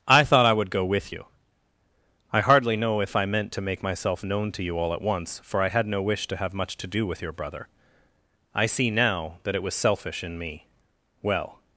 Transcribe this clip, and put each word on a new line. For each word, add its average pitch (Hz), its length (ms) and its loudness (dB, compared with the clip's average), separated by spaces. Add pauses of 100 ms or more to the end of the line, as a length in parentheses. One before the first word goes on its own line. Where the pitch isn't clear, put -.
I 143 160 8
thought 127 220 6
I 113 80 6
would 107 180 0
go 98 120 0
with 95 300 -2
you. 82 140 -12 (1040)
I 110 100 4
hardly 123 360 6
know 110 240 0
if 98 140 -2
I 101 100 2
meant 101 280 -2
to - 80 -4
make 95 220 -4
myself 95 400 -2
known 104 300 -2
to 98 100 -8
you 87 140 -4
all 85 160 0
at - 80 -6
once, 92 420 -4
for - 180 -2
I 95 80 2
had 107 180 0
no 101 140 -2
wish 101 260 -2
to 92 100 -6
have 92 160 -4
much 98 240 -4
to - 100 -10
do 104 180 -2
with 85 160 -6
your 80 100 -6
brother. 73 360 -10 (880)
I 107 120 2
see 120 240 0
now 92 540 0
that 98 120 -2
it 90 60 0
was 95 120 -4
selfish - 500 -2
in 85 140 -8
me. 80 280 -10 (560)
Well! 95 380 -2 (160)